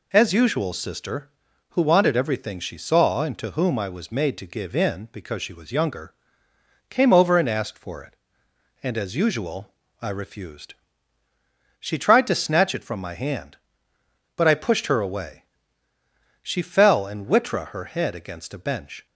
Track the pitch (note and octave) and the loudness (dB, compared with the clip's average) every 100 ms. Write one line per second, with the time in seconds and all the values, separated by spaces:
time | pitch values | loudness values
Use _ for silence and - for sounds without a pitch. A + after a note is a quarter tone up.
0 | _ G3 A3+ G3 B3 C3 F#2+ - - E2 | _ 4 4 4 2 2 -2 -4 -8 -8
1 | - B2+ - _ _ _ _ - D3+ F3 | -8 -8 -8 _ _ _ _ -2 4 4
2 | G3 A#2 C#3 C3+ G#2+ F#2 - A2+ - E3 | 4 0 0 -4 -6 -8 -10 -12 0 4
3 | B2+ G2+ D#3 A2 G#2 A2+ F3+ B2 G2 F2+ | 4 2 -4 -4 -6 -2 0 0 -4 -6
4 | D#2+ A#2+ D3 G#2 F#2 A#2 F#2+ B2 F#3 F2+ | -6 -2 -2 -4 -10 -8 -6 -2 -2 -2
5 | A2 A2+ - G#2 - E2 D#2+ C3+ E3 D#2+ | -12 -14 -8 -8 -8 -14 -6 -2 -2 -4
6 | D#2+ _ _ _ _ _ _ _ _ - | -16 _ _ _ _ _ _ _ _ 2
7 | C4 F3+ F3+ F3 C3+ A2 G#2+ - - D2+ | 6 8 6 4 2 -2 -4 -8 -14 -12
8 | C2+ _ _ _ _ _ _ _ C3 A2 | -14 _ _ _ _ _ _ _ -6 -4
9 | F#2+ A2+ A3 C3 F2 F2 G#2+ _ _ _ | -4 0 0 -2 -6 -8 -12 _ _ _
10 | A2 G2 G2 - F2+ D2 - - _ _ | -8 -6 -8 -10 -12 -14 -20 -20 _ _
11 | _ _ _ _ _ _ _ _ - D#3+ | _ _ _ _ _ _ _ _ -8 -2
12 | - A#3+ A3+ F3+ - D#3 F#3+ A#2+ - G2+ | 4 4 4 -2 2 2 2 -2 -8 -8
13 | F2 E2+ C3+ A#2+ D2 _ _ _ _ _ | -8 -6 -6 -6 -8 _ _ _ _ _
14 | _ _ _ - D#3+ D3+ - A3 - B2+ | _ _ _ 2 4 4 2 -2 2 0
15 | G2 G2 D#2+ C2+ _ _ _ _ _ _ | 0 -4 -8 -14 _ _ _ _ _ _
16 | _ _ _ _ - F#3 E3+ - G#3 B2 | _ _ _ _ -6 -6 0 6 6 6
17 | G2 G#2+ G2+ A#2+ - G2+ D#2+ G2 F2+ E3+ | 0 -8 0 0 2 -6 -6 -10 -8 -4
18 | D3+ F2 - E2+ - F#2 C#3+ A#2+ C#2+ - | -4 -6 -12 -12 -12 -8 -6 -6 -8 -18
19 | _ | _